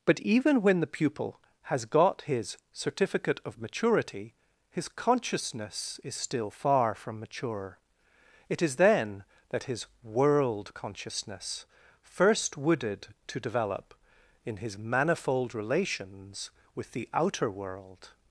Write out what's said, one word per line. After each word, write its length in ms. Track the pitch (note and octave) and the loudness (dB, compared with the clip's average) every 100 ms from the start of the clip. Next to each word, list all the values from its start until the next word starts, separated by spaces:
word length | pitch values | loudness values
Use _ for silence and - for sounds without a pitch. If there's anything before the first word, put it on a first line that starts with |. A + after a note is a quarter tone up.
But 140 | - E3+ | 4 2
even 400 | G#3 A#3 D4+ C4+ | 4 4 6 6
when 180 | G3 F#3 | 6 4
the 80 | D#3 | 0
pupil 520 | - D3 - A2+ - _ _ | 0 0 0 -6 -8 _ _
has 220 | - C3+ | -4 -4
got 380 | A#2 D#3 F#3 - | 2 6 6 2
his" 340 | - B2 G#2 - _ | -4 -4 -4 -12 _
certificate 680 | - D3 - G3 F#3 - D3+ | -6 -6 0 0 0 -2 -2
of 140 | - - | -4 -10
maturity" 760 | A2 - A#3 G3 - G#2 A2 _ _ _ _ | -10 0 2 2 0 -10 -12 _ _ _ _
his 160 | - - | -8 -8
consciousness 1120 | - - B3 - F3 - A#2 G#2 - - - | -2 2 2 2 -4 -4 -8 -10 -8 -10 -10
is 120 | C#3+ | -10
still 340 | - - C3 G#2 | -8 -4 -2 -4
far 460 | - C#3+ C#3 A2+ | -2 4 4 4
from 240 | G2+ - A2 | 0 -10 -10
mature; 580 | G#2+ - B2 G#2 F#2+ - _ _ _ _ _ _ _ | -10 -8 -6 -6 -8 -12 _ _ _ _ _ _ _
it 140 | F3 | -2
is 140 | E3 C3 | -2 6
then 460 | F#3+ G3+ G#2+ G2 - _ _ | 6 6 0 -6 -14 _ _
that 160 | A#2+ | -6
his" 200 | - A2+ - _ | -4 -8 -8 _
world 720 | A2+ A2 C#3+ D3 C3 G#2 G2+ | -4 2 4 4 2 -2 -8
consciousness" 920 | - A2+ G2 A2+ - - F#2+ - - - _ _ _ | -12 -12 -10 -10 -10 -10 -12 -10 -12 -14 _ _ _
first 540 | _ - F#3+ A3 - - | _ 2 4 4 -2 -2
wooded 520 | C#3+ D#3 A2+ G2 - _ - | 0 2 0 -6 -10 _ -10
to 120 | C#3 | -8
develop, 540 | A2+ A#2 G#2+ F#2+ - - _ _ _ _ | -2 -2 -2 -4 -8 -20 _ _ _ _
in 140 | - G#2 | -10 -8
his 180 | A2+ | -8
manifold 760 | G2 A2 B2 D#3 D#3+ - C3 A#2+ | -8 0 2 2 2 0 0 -2
relations 960 | A2+ G#2 D3+ G3 - F#2+ G2 G2 G2+ - _ _ | -6 -2 0 0 -4 -8 -14 -14 -12 -14 _ _
with 200 | - - | -12 -8
the 140 | B2 - | -8 -4
outer 380 | C#3+ D#3+ - B2+ | 0 0 0 -2
world. 640 | G2 G2 F#2+ F#2+ F#2+ - _ _ | -2 -8 -10 -14 -20 -20 _ _